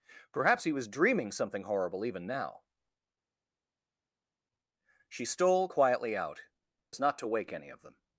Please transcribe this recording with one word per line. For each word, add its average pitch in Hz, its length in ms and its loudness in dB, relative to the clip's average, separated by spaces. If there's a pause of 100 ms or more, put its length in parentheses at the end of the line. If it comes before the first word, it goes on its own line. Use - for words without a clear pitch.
(300)
Perhaps 180 320 2
he 160 100 0
was 131 140 -4
dreaming 143 440 2
something 101 320 -4
horrible 95 400 -2
even 92 220 -6
now. - 360 -6 (2500)
She - 180 -8
stole 185 440 4
quietly 123 500 2
out, 80 320 -6 (420)
as - 100 -14
not 139 200 0
to 123 80 -6
wake 107 260 -2
any - 160 -12
of 131 100 -18
them. - 220 -20 (160)